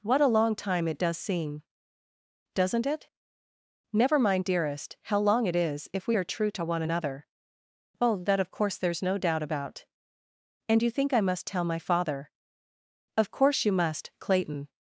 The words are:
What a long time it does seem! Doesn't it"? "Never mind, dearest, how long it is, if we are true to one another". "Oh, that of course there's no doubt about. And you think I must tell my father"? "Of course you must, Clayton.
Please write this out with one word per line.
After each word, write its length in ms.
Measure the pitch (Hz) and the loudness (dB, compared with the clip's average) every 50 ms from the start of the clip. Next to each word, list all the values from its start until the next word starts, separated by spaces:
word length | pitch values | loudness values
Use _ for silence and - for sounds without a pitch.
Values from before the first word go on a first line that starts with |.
| - | 0
What 180 | 202 254 294 | 0 2 4
a 60 | 294 | 4
long 280 | 262 226 220 220 226 214 | 4 4 4 2 2 0
time 320 | - - 208 185 175 170 | -4 -2 -2 -2 0 0
it 100 | 165 156 | -2 -2
does 220 | - 180 170 170 - | 0 -2 -2 -2 -4
seem! 420 | - - 185 170 160 147 147 151 _ _ _ _ _ _ _ _ _ _ _ _ _ _ _ _ _ _ _ | -4 -4 -2 -2 -2 -4 -6 -10 _ _ _ _ _ _ _ _ _ _ _ _ _ _ _ _ _ _ _
Doesn't 320 | - 185 185 - 233 233 | 0 0 2 0 -2 0
it"? 240 | 277 302 302 - _ _ _ _ _ _ _ _ _ _ _ _ _ _ _ _ _ - | -2 -4 -4 -8 _ _ _ _ _ _ _ _ _ _ _ _ _ _ _ _ _ 2
"Never 240 | 208 233 262 311 | 2 2 4 4
mind, 280 | 285 247 202 190 185 185 | 2 4 2 2 0 0
dearest, 520 | - 185 180 160 147 143 147 - - - _ _ | 0 0 0 0 -2 -4 -6 -10 -14 -18 _ _
how 160 | - 214 202 | -2 -2 2
long 260 | 208 202 208 247 240 | 2 2 2 2 0
it 100 | 185 165 | 0 0
is, 360 | 175 170 156 147 151 - - - | 0 0 0 -2 -6 -8 -6 -8
if 140 | 190 - | -6 -2
we 100 | - 226 | 0 0
are 80 | 202 | 0
true 300 | 175 - - - 214 214 | 0 -4 -4 -2 -2 -2
to 120 | - - 170 | -2 -4 -4
one 180 | 160 170 165 | -2 -2 -2
another". 460 | 160 160 165 175 156 143 135 139 - _ _ _ _ _ _ _ _ _ _ _ _ _ _ _ | -2 -2 -2 -2 -2 -4 -6 -6 -14 _ _ _ _ _ _ _ _ _ _ _ _ _ _ _
"Oh, 160 | 240 240 214 185 175 | 0 0 0 0 0
that 140 | 202 196 196 | 0 2 2
of 140 | 185 _ | 0 _
course 240 | - - 214 202 - | -2 -2 -2 -2 -2
there's 260 | - - 175 170 - | -2 -2 -2 -2 0
no 140 | 185 180 196 | -2 -2 -2
doubt 260 | 196 - 170 160 156 | 0 0 0 0 -2
about. 440 | 156 147 160 143 139 - - - - _ _ _ _ _ _ _ _ _ _ _ _ _ _ _ _ - | -2 -4 -4 -4 -4 -8 -10 -16 -20 _ _ _ _ _ _ _ _ _ _ _ _ _ _ _ _ 2
And 140 | 220 226 | 2 2
you 80 | 233 240 | 2 2
think 240 | - - 277 285 277 | 0 0 0 2 2
I 80 | 226 | 2
must 240 | 196 190 180 - - | 2 2 -2 -2 -6
tell 180 | - - 185 175 | -6 -4 -2 0
my 140 | 170 165 165 | 0 -2 -4
father"? 520 | - - 175 175 180 165 143 135 - _ _ _ _ _ _ _ _ _ _ _ _ _ _ _ _ _ _ | 0 0 0 0 2 -2 -4 -6 -8 _ _ _ _ _ _ _ _ _ _ _ _ _ _ _ _ _ _
"Of 160 | - 214 - | -2 -2 -2
course 320 | - - 269 285 277 - - | 2 2 2 2 4 2 0
you 80 | 214 | 2
must, 400 | 190 180 170 160 160 - - - _ _ | 2 2 0 0 -2 -6 -12 -14 _ _
Clayton. 480 | - - 190 185 - - 151 143 143 - _ _ _ | -2 0 0 0 0 -2 -6 -8 -8 -12 _ _ _